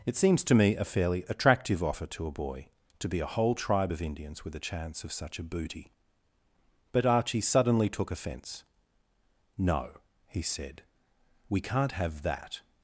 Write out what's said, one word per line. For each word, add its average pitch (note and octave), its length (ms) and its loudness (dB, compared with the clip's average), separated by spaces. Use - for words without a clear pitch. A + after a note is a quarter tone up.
It B2+ 100 -2
seems F#3+ 300 6
to C3+ 100 6
me G#2 200 8
a G2+ 100 -2
fairly F2+ 440 0
attractive A2 540 2
offer D2+ 240 -2
to D#2+ 200 -8
a D#2 40 -4
boy C#2 380 -8
to F#2+ 100 -4
be F2 100 -2
a D2+ 60 -2
whole A2+ 300 0
tribe G2 380 0
of D#2+ 100 -4
Indians D2+ 420 -8
with D#2 120 -8
a D2+ 40 -8
chance D#2+ 440 -8
of D#2+ 80 -10
such - 280 -10
a E2+ 40 -8
booty. E2 480 -8
But B2 140 2
Archie A#2 360 2
suddenly A#2 480 4
took - 220 -4
offence. - 520 -10
"No," D#2+ 420 0
he F#2+ 140 -6
said; C#2 420 -8
"we G2 140 0
can't C3+ 320 -2
have D#2+ 280 -4
that!" - 400 -6